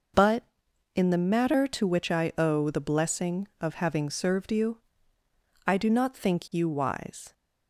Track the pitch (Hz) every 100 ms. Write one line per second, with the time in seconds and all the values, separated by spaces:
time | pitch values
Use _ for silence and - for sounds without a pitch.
0 | _ - 202 233 _ _ _ _ _ -
1 | 185 175 175 226 247 277 269 - 196 175
2 | - 170 165 - 160 151 151 151 143 151
3 | 160 - 180 180 196 _ 160 - 170 156
4 | 147 - 185 190 - 214 220 233 _ _
5 | _ _ _ _ _ _ - 190 220 226
6 | 254 - 202 175 - 170 170 143 131 -
7 | - - - _ _ _